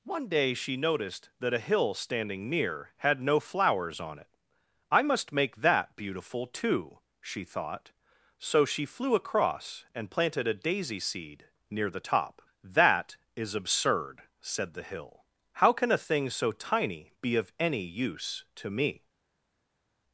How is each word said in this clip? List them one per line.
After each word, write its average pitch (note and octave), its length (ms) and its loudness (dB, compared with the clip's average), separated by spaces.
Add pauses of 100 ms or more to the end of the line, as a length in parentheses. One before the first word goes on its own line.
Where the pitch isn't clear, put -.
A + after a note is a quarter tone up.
One C#4+ 240 -4
day C#3+ 280 4
she C3 220 -4
noticed C3+ 520 -2 (100)
that B2 140 0
a A#2+ 60 2
hill C#3+ 340 2
standing G#2 560 -4
near F#2+ 480 -2
had C#3+ 240 2
no D3 180 2
flowers A2 600 0
on D#2 180 -8
it. - 180 -20 (560)
"I G3+ 120 6
must C#4+ 280 0
make C#3+ 260 0
that A#2 380 2
beautiful G2+ 520 -6
too," A2 520 -4 (220)
she - 220 -8
thought, E2+ 480 -8 (480)
so D3+ 260 4
she C#3+ 220 -4
flew B3+ 260 -2
across - 800 0
and A2 160 -6
planted D3+ 380 0
a A2 80 2
daisy D3+ 440 -4
seed D2+ 500 -8 (200)
near G#2 220 -2
the F2+ 80 -6
top. - 420 0 (220)
"That F#2+ 520 4 (200)
is A2 180 -4
absurd," F#2 720 0 (160)
said F#2 340 -6
the E2+ 100 -10
Hill. D#2 400 -12 (300)
"How G#3+ 180 6
can A#3+ 200 0
a F#3+ 80 4
thing C#3 320 0
so A#2+ 200 0
tiny G#2+ 600 -2 (100)
be A#2 140 0
of A2+ 240 0
any D#3 240 0
use F2+ 640 -6 (100)
to G#2 160 -8
me?" A#2+ 320 -2 (1120)